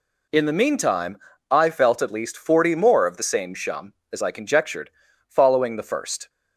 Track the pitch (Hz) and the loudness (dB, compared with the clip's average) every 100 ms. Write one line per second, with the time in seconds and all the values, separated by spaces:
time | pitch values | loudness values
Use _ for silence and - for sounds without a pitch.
0 | _ _ _ 151 151 160 277 285 139 92 | _ _ _ 0 2 0 0 2 0 0
1 | 87 101 - _ _ 143 165 160 123 117 | -4 -10 -20 _ _ 2 2 2 2 2
2 | 120 110 113 - - 160 170 165 220 175 | -4 -4 -8 -10 2 2 2 2 4 4
3 | 90 90 - 110 90 92 95 76 98 _ | 2 -2 -4 -4 -4 -8 -8 -8 -12 _
4 | _ 104 95 101 104 147 160 78 - _ | _ -6 -6 -6 -2 -2 0 -12 -14 _
5 | _ _ _ - 135 131 123 110 - - | _ _ _ 2 4 4 0 -6 -6 -8
6 | - - - _ _ | -6 -12 -12 _ _